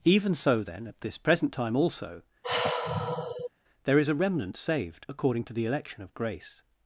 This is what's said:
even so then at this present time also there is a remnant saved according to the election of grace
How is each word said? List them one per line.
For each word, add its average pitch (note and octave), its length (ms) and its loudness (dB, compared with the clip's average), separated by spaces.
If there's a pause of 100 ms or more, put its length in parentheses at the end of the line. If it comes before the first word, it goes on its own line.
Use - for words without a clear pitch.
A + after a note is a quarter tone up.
even G3 300 6
so A#2+ 300 4
then G2 240 -8
at G#2 140 -14
this - 180 -6
present E3 340 2
time A#2 240 -2
also F#2+ 460 -2 (1600)
there C#3 160 6
is D3 80 4
a D3+ 80 2
remnant D#3+ 420 0
saved A2+ 520 -4
according B2 360 0
to - 80 -12
the A2+ 120 0
election A#2+ 380 -4
of F2+ 120 -16
grace - 480 -8 (240)